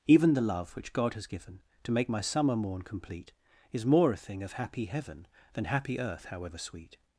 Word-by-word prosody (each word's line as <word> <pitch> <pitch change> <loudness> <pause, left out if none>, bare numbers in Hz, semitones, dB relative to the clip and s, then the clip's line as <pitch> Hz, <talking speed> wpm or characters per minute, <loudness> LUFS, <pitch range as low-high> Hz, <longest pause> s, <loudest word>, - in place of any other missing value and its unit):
Even 160 +1 +10
the 130 - +3
love 90 -6 -2
which - - -10
God 120 -3 +1
has 110 -3 -9
given 95 0 -12 0.2
To 120 - -4
make 120 +2 +2
my 110 -3 -1
summer 140 +2 +2
morn 95 -4 -3
complete, 90 -4 -11 0.4
Is 125 -2 -4
more 155 +1 +8
a 100 - -5
thing 95 +1 -10
of 100 - -8
happy 120 -2 -5
heaven 145 +2 -8 0.3
Than - - -3
happy 135 -2 -1
earth, 125 -4 -5
however 90 -3 -9
sweet. 85 -1 -11
110 Hz, 210 wpm, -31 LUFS, 95-130 Hz, 0.4 s, Even